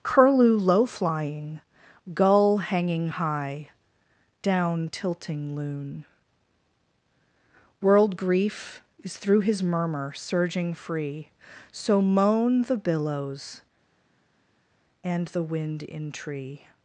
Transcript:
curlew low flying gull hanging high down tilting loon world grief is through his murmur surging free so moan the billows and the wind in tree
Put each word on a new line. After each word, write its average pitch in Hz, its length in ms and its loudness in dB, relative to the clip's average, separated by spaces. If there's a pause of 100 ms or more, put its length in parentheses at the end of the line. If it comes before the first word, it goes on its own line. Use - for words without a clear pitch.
curlew 254 540 6
low 190 280 4
flying 156 760 -6 (520)
gull 202 440 4
hanging 175 520 -2
high 147 600 -6 (720)
down 170 480 0
tilting 147 680 -6
loon 143 500 -8 (1800)
world 196 340 6
grief 185 680 -2 (220)
is - 140 -12
through 202 240 4
his 196 200 0
murmur 165 520 -2
surging 175 600 -2
free 156 560 -8 (420)
so 196 300 2
moan 220 640 4
the 247 140 0
billows 147 840 -4 (1400)
and 175 240 -2
the 175 140 -4
wind 156 400 -4
in 151 300 -10
tree 139 540 -10 (180)